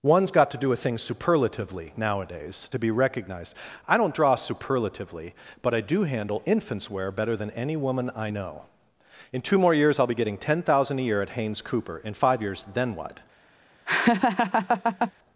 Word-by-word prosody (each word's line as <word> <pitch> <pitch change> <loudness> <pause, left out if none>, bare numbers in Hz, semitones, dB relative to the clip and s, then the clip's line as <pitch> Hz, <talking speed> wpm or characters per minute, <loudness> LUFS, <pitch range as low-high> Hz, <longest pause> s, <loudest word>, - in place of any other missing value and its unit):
One's 180 +6 +5
got 175 - +6
to 140 - -8
do 135 -2 0
a 120 - +1
thing 120 -2 -2
superlatively, 110 - -1
nowadays, 100 -4 -5
to - - -5
be 115 0 0
recognized. 110 -8 -1 0.3
I - - +5
don't - - +1
draw - - +5
superlatively, - - -5 0.3
but 120 -1 +1
I 115 - +2
do 180 - 0
handle 110 - -3
infants' 165 - -1
wear 95 -1 -5
better 110 +4 -2
than 105 -1 -7
any 125 +8 -4
woman 130 -4 -2
I 110 -1 -5
know. 100 -2 -8 0.7
In 130 - -4
two 195 +9 +3
more 180 -2 +6
years 150 -2 +4
I'll - - +5
be 120 0 -1
getting 105 -3 -2
ten 150 - 0
thousand 140 -3 +3
a - - -1
year 105 -5 +1
at 100 - -6
Haynes 110 -3 -5
Cooper. 120 -3 -4
In 105 - -7
five 130 +3 +2
years" 100 -3 -5
"Then 125 -2 -1
what?" - - -12
120 Hz, 180 wpm, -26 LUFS, 105-140 Hz, 0.7 s, got